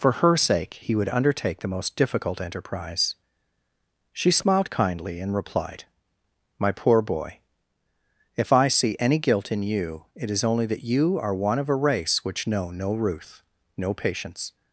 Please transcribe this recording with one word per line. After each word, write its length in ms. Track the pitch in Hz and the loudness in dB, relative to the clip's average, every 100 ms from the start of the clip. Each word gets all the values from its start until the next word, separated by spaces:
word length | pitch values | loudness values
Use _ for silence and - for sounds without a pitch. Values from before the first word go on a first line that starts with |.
For 120 | 135 | 2
her 220 | - 170 | 4 4
sake 420 | 170 - 87 87 | 4 2 0 0
he 200 | - - | -8 -2
would 140 | 110 101 | 0 0
undertake 500 | 123 143 139 101 85 | 2 0 0 -4 -4
the 80 | 101 | -4
most 300 | 92 - - | -4 -6 0
difficult 440 | 135 113 - 90 | 0 0 -4 -4
enterprise. 760 | 90 87 - 92 82 85 - - _ _ _ _ _ _ _ _ _ | -6 -8 -8 -8 -8 -4 -4 -4 _ _ _ _ _ _ _ _ _
She 180 | - 180 | 0 2
smiled 400 | - 202 190 190 | 2 2 2 0
kindly 480 | - 98 87 90 87 | 0 0 0 -6 -6
and 160 | 95 | -2
replied: 520 | 101 - - 80 - - _ _ _ _ _ _ _ | -2 -2 -4 -4 -12 -20 _ _ _ _ _ _ _
"My 140 | 101 | -2
poor 300 | 95 - 113 | 2 4 4
boy! 400 | 107 80 73 - _ _ _ _ _ _ _ _ _ - | 4 -6 -6 -14 _ _ _ _ _ _ _ _ _ -6
If 160 | 110 | 4
I 160 | 127 139 | 6 6
see 260 | - 117 101 | 2 0 0
any 180 | 123 156 | 0 2
guilt 320 | 139 104 - | 2 2 0
in 140 | 104 | -4
you, 400 | 101 107 82 80 _ | 0 -2 -2 -6 _
it 160 | - 113 | -10 -4
is 140 | 101 | 0
only 220 | 113 117 113 | 0 0 0
that 180 | 110 | -4
you 340 | 117 127 160 190 | 0 2 2 0
are 160 | 107 | -2
one 240 | 95 101 123 | 0 0 0
of 100 | 139 | 0
a 60 | |
race 480 | 135 143 113 82 - | 0 2 0 -2 -4
which 240 | 95 - - | -4 -6 -2
know 240 | 104 90 | -2 -2
no 240 | 87 95 | -4 -4
ruth, 480 | 110 107 82 - - _ _ _ - | 0 0 -2 -10 -20 _ _ _ -6
no 160 | 92 | -4
patience. 600 | 101 101 - 82 - - _ _ | -2 -4 -4 -10 -12 -14 _ _